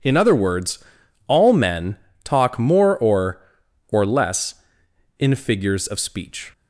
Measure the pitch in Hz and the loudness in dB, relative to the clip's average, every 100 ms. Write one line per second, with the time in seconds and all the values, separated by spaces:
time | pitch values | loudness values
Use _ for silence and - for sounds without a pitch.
0 | 135 147 214 143 95 90 90 - - _ | 2 2 4 2 0 -2 -6 -10 -16 _
1 | _ _ - 151 226 208 95 85 90 101 | _ _ -2 4 4 4 0 -2 -6 -10
2 | _ _ - 139 127 - 120 185 196 196 | _ _ -4 0 0 0 0 2 2 2
3 | 113 101 92 90 _ _ _ _ _ 107 | 0 2 -2 -6 _ _ _ _ _ 0
4 | 101 135 92 95 - - _ _ _ _ | 2 0 -2 -4 -8 -12 _ _ _ _
5 | _ _ 135 135 - 104 98 98 - 104 | _ _ -2 0 -2 -2 -2 -2 -4 -8
6 | - 101 - - - _ | -8 -10 -12 -16 -18 _